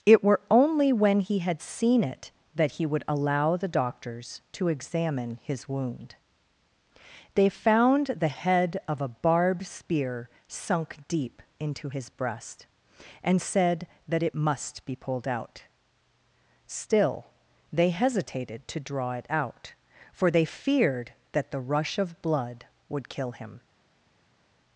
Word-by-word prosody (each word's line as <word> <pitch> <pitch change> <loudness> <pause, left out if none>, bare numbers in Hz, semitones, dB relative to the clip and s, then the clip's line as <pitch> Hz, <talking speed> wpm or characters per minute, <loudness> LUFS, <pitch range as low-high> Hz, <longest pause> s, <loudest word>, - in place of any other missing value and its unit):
It 220 0 +10
were 205 0 +5
only 280 +5 +6
when 210 -4 +5
he 200 +1 0
had 175 -3 -2
seen 235 0 +3
it 130 - -7 0.2
that 155 -3 +2
he 165 - -2
would 150 0 -1
allow 145 +2 +2
the 190 +2 -3
doctors 125 -6 -4
to 185 - -2
examine 140 -5 -2
his 140 -4 -7
wound. 135 -3 -6 1.2
They 195 -1 +6
found 240 +8 +5
the 225 -11 0
head 180 +5 +1
of 150 -2 -3
a 140 - -2
barbed 170 +9 +2
spear 130 -9 -4 0.2
sunk 165 -5 -3
deep 150 -8 -4 0.2
into 150 -1 -5
his 135 -3 -7
breast, - - -7 0.6
and 180 +1 +3
said 175 -1 +1 0.2
that 165 0 0
it 165 - 0
must 150 -2 -2
be 130 - -6
pulled 130 -2 -6
out. - - -5 1.0
Still - - 0 0.4
they 170 +3 +4
hesitated 170 - -2
to 160 - -6
draw 135 -3 -4
it 120 -1 -8
out, 150 -6 -3 0.4
for 180 -2 +3
they 165 -1 +5
feared 155 - +1 0.2
that 150 -2 -1
the 135 - -4
rush 150 +9 -1
of 175 -4 -2
blood 125 -7 -2 0.2
would 145 -4 -6
kill 130 -3 -5
him. - - -14
160 Hz, 140 wpm, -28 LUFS, 135-185 Hz, 1.2 s, It